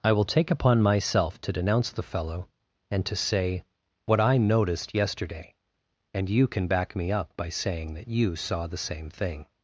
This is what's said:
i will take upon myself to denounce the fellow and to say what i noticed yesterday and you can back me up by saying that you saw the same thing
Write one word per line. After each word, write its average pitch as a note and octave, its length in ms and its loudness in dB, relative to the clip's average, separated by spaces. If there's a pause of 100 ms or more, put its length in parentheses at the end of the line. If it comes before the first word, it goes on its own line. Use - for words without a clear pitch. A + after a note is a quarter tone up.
i A2 80 4
will G#2 140 4
take E3 260 0
upon B2 300 4
myself G2+ 600 2
to F#2+ 120 -4
denounce G2+ 380 0
the - 120 -6
fellow E2+ 440 -6 (420)
and G2 160 0
to - 100 -4
say F#2 480 -2 (420)
what G#2+ 140 4
i B2+ 180 4
noticed G#2 560 2
yesterday F#2+ 600 -4 (600)
and F#2+ 160 -2
you A#2+ 180 4
can F#2 200 -2
back F2+ 280 0
me F2+ 160 -2
up G2+ 240 -2
by E2+ 140 -6
saying D#2+ 440 -6
that D#2 140 -12
you A2+ 280 0
saw E2+ 300 -4
the E2+ 120 -8
same D#2+ 320 -8
thing D#2 360 -6 (180)